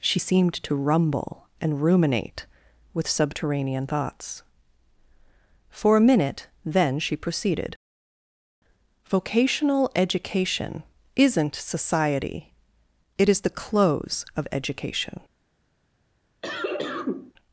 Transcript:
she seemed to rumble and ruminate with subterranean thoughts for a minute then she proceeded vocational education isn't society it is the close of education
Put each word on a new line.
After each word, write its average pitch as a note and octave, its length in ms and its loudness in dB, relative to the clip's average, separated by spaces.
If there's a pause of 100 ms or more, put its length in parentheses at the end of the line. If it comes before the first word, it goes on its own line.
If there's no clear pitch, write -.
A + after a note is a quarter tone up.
she - 180 -2
seemed F3+ 360 2 (100)
to - 100 -4
rumble D3 720 0 (160)
and D3 220 0
ruminate D#3+ 640 2 (460)
with E3 140 -4
subterranean C#3+ 760 -2
thoughts - 600 -8 (1300)
for G#3+ 180 4
a G#3+ 60 6
minute A3 460 4 (180)
then D3+ 320 2
she - 180 -4
proceeded - 600 -4 (1300)
vocational C4+ 840 2
education - 920 -2 (320)
isn't G3 380 4
society - 1000 -4 (680)
it G3 100 6
is G3 120 2
the - 80 -2
close - 760 0 (120)
of D3 160 -4
education - 680 -6 (2250)